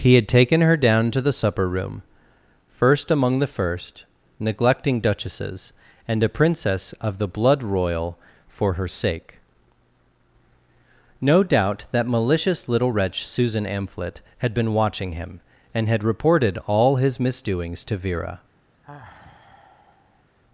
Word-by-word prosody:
He 125 -1 +7
had 120 -4 +5
taken 125 +7 +5
her 165 0 +5
down 115 -4 +3
to 135 - 0
the 145 +1 +1
supper 100 -5 0
room, 90 +1 -6 0.7
first 145 +6 +3
among 130 -4 +2
the 140 -1 -1
first, 85 -1 -5 0.3
neglecting 120 +4 +1
duchesses 105 -2 -4 0.3
and 115 -1 0
a 110 - +3
princess 150 - 0
of 110 -3 -5
the 105 - -1
blood 125 +9 +2
royal 85 -5 -3 0.3
for 100 -2 -2
her 95 +1 -5
sake. 90 - -2 1.9
No 155 +9 +5
doubt 105 - 0
that 120 -1 0
malicious 150 +9 +1
little 120 +1 +1
wretch 100 -5 -2
Susan 110 -4 -1
Amphlett 100 -1 -7 0.2
had 125 -4 -3
been 115 -2 -1
watching 105 -4 -1
him, 85 0 -11 0.3
and 115 -1 -1
had 115 -2 +1
reported 115 - +2
all 115 +7 +3
his 130 -1 0
misdoings 100 -10 -3
to 110 - -4
Vera. 90 -3 -6
115 Hz, 130 wpm, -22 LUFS, 100-130 Hz, 1.9 s, He